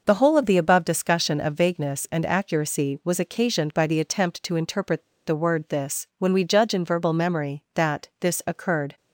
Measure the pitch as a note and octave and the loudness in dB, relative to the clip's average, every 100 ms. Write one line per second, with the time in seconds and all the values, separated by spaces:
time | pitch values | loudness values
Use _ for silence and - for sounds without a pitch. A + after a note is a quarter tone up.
0 | - G3+ C#4 D#4 G#3+ F3+ E3 F3+ E3+ E3 | 2 4 6 4 4 2 6 4 4 -4
1 | - E3+ - D3+ D#3 D3 F3 F3 C#3+ C#3 | 0 0 0 -2 -2 0 0 0 -4 -4
2 | - E3 D#3+ F3+ - D#3 D3+ - C#3 C#3 | -4 -4 0 -2 0 -2 -2 -2 -2 -2
3 | F3 F3 F3 - A#3+ G3+ D3+ E3 D#3 D#3 | -4 -2 -4 -2 0 0 -2 0 0 0
4 | D#3 - F3 - - E3+ E3 G3+ F#3 E3 | -2 -2 -2 -2 -4 -4 -2 -4 -4 -4
5 | _ _ - D#3 E3+ E3 D#3 D3 C#3 - | _ _ -4 -2 0 -2 -2 -4 -4 -8
6 | - _ F#3 F#3+ E3+ G3+ A3+ G3 E3+ E3+ | -12 _ 0 2 2 2 2 0 -2 0
7 | E3+ E3 F3 E3+ C#3+ C#3+ _ - D#3+ D3 | 0 0 0 -2 -4 -8 _ -2 -2 -2
8 | - _ F3 E3+ - E3 - D#3+ C#3+ - | -10 _ -2 -2 -6 -6 -2 -2 -2 -10
9 | _ | _